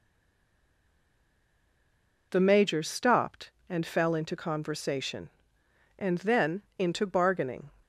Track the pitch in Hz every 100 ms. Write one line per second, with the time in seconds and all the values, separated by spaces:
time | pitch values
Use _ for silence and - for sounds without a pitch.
0 | _ _ _ _ _ _ _ _ _ _
1 | _ _ _ _ _ _ _ _ _ _
2 | _ _ _ 185 190 208 202 156 160 -
3 | 247 208 - - - _ _ 175 165 185
4 | 165 165 156 170 165 151 151 151 - 139
5 | - 104 85 _ _ _ _ _ _ _
6 | 196 175 196 240 151 185 _ - 180 165
7 | 208 185 180 185 135 113 143 _